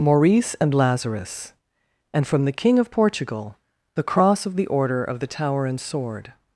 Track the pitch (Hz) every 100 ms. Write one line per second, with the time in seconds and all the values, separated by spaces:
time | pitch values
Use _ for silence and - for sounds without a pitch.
0 | 147 147 160 220 233 - 151 139 131 127
1 | 120 107 92 - - _ _ _ _ _
2 | _ 151 139 143 139 139 233 247 233 -
3 | 214 - 139 110 107 - _ _ _ -
4 | - - 190 202 196 185 196 139 135 127
5 | - 123 135 - 147 139 131 127 - 143
6 | 123 107 - _ _